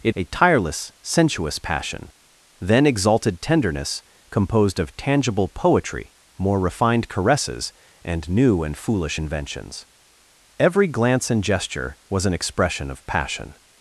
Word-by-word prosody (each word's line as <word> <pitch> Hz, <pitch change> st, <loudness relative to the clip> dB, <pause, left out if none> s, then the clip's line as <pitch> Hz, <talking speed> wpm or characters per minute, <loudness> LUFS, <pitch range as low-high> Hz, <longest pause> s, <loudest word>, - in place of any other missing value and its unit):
It 115 Hz, -1 st, +1 dB
a 95 Hz, -, -4 dB
tireless, -, -, +2 dB
sensuous 135 Hz, -, +1 dB
passion, -, -, -5 dB, 0.5 s
then 115 Hz, +10 st, +5 dB
exalted 110 Hz, -5 st, +2 dB
tenderness 85 Hz, -, 0 dB, 0.3 s
composed 100 Hz, -2 st, +1 dB
of 90 Hz, -, -4 dB
tangible 130 Hz, -9 st, +1 dB
poetry, -, -, 0 dB, 0.3 s
more 100 Hz, +1 st, +1 dB
refined 115 Hz, +5 st, +1 dB
caresses, -, -, 0 dB, 0.3 s
and 85 Hz, 0 st, -5 dB
new 105 Hz, -3 st, +4 dB
and 75 Hz, -1 st, -6 dB
foolish 80 Hz, -, -2 dB
inventions. 75 Hz, -2 st, -8 dB, 0.7 s
Every 195 Hz, +2 st, +5 dB
glance 125 Hz, -2 st, +1 dB
and 110 Hz, -4 st, +1 dB
gesture 65 Hz, -6 st, -3 dB
was 95 Hz, 0 st, -1 dB
an 95 Hz, -, +2 dB
expression 70 Hz, -4 st, -1 dB
of 65 Hz, -1 st, -13 dB
passion. -, -, -4 dB
100 Hz, 125 wpm, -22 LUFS, 85-120 Hz, 0.7 s, then